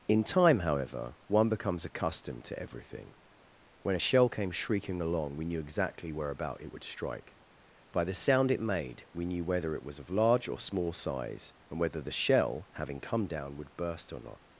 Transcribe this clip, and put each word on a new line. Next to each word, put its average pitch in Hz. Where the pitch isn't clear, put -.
In 110
time, 170
however, 65
one 107
becomes 98
accustomed 80
to -
everything. 53
When 98
a 85
shell 127
came 101
shrieking 92
along 80
we 78
knew 82
exactly 82
whereabout 73
it 76
would -
strike. -
By 87
the 90
sound 131
it 127
made 85
we 85
knew 87
whether 82
it -
was 71
of 71
large 113
or 65
small 87
size 62
and 82
whether 80
the 73
shell, 78
having 69
come 113
down, 71
would 73
burst 85
or 64
not. 57